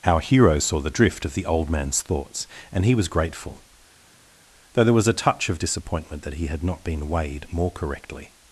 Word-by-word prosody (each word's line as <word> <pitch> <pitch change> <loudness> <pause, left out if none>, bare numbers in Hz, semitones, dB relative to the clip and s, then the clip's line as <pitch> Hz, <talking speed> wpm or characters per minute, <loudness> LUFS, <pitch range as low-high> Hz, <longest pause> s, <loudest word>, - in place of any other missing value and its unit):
Our 90 -3 +4
hero 100 - +6
saw 70 - +1
the - - -4
drift - - +2
of - - -7
the - - -3
old 80 -1 0
man's 70 -4 0
thoughts, 70 - -5 0.2
and 95 0 -1
he 125 +2 +5
was 105 -7 +1
grateful, 80 -1 -4 1.1
though 120 - +6
there 115 0 +5
was 110 0 +4
a 115 - +6
touch - - +1
of - - -3
disappointment 75 -3 -5
that 75 +1 -10
he 85 +1 -5
had 80 +3 -7
not 90 0 -4
been 75 -3 -5
weighed 80 -1 -5
more 85 +1 -2
correctly. 90 - -10
80 Hz, 205 wpm, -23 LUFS, 75-90 Hz, 1.1 s, hero